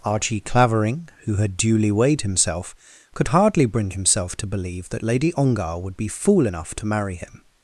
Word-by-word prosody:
Archie 105 +1 -1
Clavering, 125 - +1 0.2
who 110 - -2
had 100 -2 -2
duly 110 0 +2
weighed 130 +8 +3
himself, 95 -5 0 0.4
could - - -2
hardly 200 -8 +4
bring 110 -4 -2
himself 95 -1 +2
to 105 - -6
believe 90 -2 -8
that - - -7
Lady 130 +9 0
Ongar 105 -12 -1
would 95 0 -10
be 110 -1 -5
fool 195 - +3
enough 85 -7 -6
to 105 - -8
marry 105 -3 -3
him! 90 - -16
105 Hz, 180 wpm, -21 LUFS, 95-125 Hz, 0.4 s, hardly